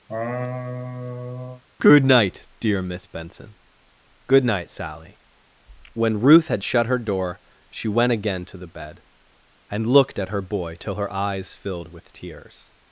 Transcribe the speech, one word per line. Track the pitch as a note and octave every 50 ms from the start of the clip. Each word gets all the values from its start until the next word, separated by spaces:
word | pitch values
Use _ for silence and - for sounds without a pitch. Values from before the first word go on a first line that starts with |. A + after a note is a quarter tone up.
| _ _ A2 A2+ A#2 A#2+ B2 B2 B2 B2 B2+ B2+ B2 B2 B2 B2 B2 B2 B2 B2 B2 B2 B2 B2 B2 B2 B2 B2+ B2+ B2+ B2+ B2+ _ _ _
"Good | _ - G#3 D3 D3 C3+
night, | C3 C3 A#2+ G#2+ F#2 - - - - _
dear | _ - A2 G2+ F#2+
Miss | F#2 F2+ F2+ F2 -
Benson. | - - E2 E2 E2+ - - - G#2+ G#2 _ _ _ _ _ _ _ _ _ _ _ _ _ _
Good | - C3 C3+ B2+
night, | A#2+ G#2 F#2 E2+ -
Sally." | - - F#2 D#2+ D2+ D#2+ D#2+ E2 - _ _ _ _ _ _ _ _ _ _ - - - - - -
When | A2+ A2+ A2+ A2 G#2
Ruth | A2 C#3 D#3 E3+ D#3 -
had | B2+ G#2
shut | - - - A#2+ A#2
her | A2 B2+ B2
door, | A#2 G#2+ G2 F#2+ F#2 F2+ F2 - _ _ _ _ _ _
she | - - - A2
went | G2+ A#2 A#2+ B2
again | A#2+ A2 G2+ G#2+ F#2+ F2+ F2
to | - - F2+
the | F2+
bed, | E2 _ E2 D2+ D#2 E2+ - _ _ _ _ _ _ _ _ _ _ _ _ _ _
and | G2+ A2 A2
looked | A2+ C3 C#3 C3 - - G#2+
at | F#2+ F2+
her | G#2 G2+
boy | F#2 F2+ G#2 F#2+ F2 E2 E2+
till | - - G#2+ F#2+
her | G#2 G2+ -
eyes | F#2+ G2 G2+ G2+ G2 G2 F#2 - -
filled | - - G2+ F#2 F2 E2+ E2
with | E2 E2 _ -
tears. | - - - F2 D#2 D2+ - - - - - - _ _ _ _